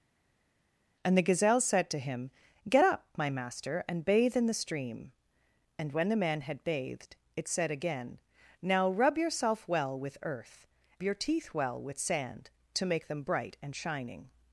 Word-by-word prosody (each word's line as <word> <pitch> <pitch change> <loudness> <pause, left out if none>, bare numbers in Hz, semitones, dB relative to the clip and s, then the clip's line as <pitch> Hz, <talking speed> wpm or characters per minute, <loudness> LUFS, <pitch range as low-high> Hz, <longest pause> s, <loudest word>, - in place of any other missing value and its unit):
And 185 0 +5
the 185 - +7
gazelle 210 +7 +5
said 195 -8 +4
to 155 - -1
him, 130 -1 -6 0.4
'Get 270 - +8
up, 380 -1 +4
my 150 -3 0
master, 125 +5 -5
and 170 -3 -4
bathe 230 +5 +5
in 240 -2 +4
the 225 - +1
stream!' 135 - -5 0.7
and 150 -3 -5
when 165 +5 +1
the 225 - +3
man 160 -7 +1
had 145 -3 -8
bathed 135 - -5 0.2
it - - -6
said 170 -3 +1
again, 145 -4 -5 0.4
'Now 185 0 +4
rub 255 +11 +4
yourself 295 -10 0
well 140 -6 0
with 140 0 -8
earth, - - -8 0.4
your 200 +2 0
teeth 305 - -2
well 130 -5 -2
with 140 0 -9
sand 140 -7 -3 0.2
to 190 - +1
make 165 -3 -1
them 150 -1 -6
bright 175 +3 -2
and 140 -1 -9
shining. 140 -5 -7
170 Hz, 170 wpm, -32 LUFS, 140-200 Hz, 0.7 s, Get